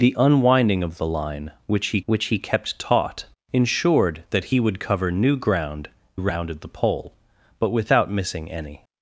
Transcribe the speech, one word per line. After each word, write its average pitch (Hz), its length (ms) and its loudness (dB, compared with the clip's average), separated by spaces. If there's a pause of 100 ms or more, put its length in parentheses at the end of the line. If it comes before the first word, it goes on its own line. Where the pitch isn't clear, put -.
The 123 160 4
unwinding 127 640 4
of 85 160 -4
the 87 80 -4
line, 76 460 -4 (160)
which 104 220 -2
he 104 180 0
which 107 200 0
he 107 120 0
kept - 400 -4
taut, - 480 -2 (260)
ensured 123 760 2
that 98 240 -2
he 131 80 2
would 107 220 0
cover 92 280 0
new 120 280 2
ground 76 500 -2 (280)
rounded 85 460 -4
the 82 80 -14
pole, - 480 -2 (420)
but 107 120 0
without 117 380 2
missing 92 400 -4
any. 78 360 -10 (160)